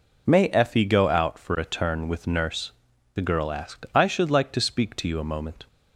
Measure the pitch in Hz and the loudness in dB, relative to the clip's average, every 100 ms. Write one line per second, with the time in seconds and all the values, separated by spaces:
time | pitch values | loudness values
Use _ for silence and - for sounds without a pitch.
0 | _ _ - 175 196 107 117 120 101 104 | _ _ 2 4 4 2 2 2 4 4
1 | 95 82 82 - - 82 80 - 85 80 | 4 2 0 -4 -6 -4 -4 -2 -2 -2
2 | 80 85 - 85 80 - - _ _ _ | -4 -4 -2 -2 -2 -6 -12 _ _ _
3 | _ - 90 82 76 73 - - - 135 | _ -6 -2 -2 -2 -6 -10 -16 0 2
4 | 190 - 165 143 135 - - - 110 - | 2 0 2 2 0 -4 -2 -2 -4 -4
5 | 87 80 78 78 78 - - _ _ | -6 -4 -4 -6 -8 -12 -20 _ _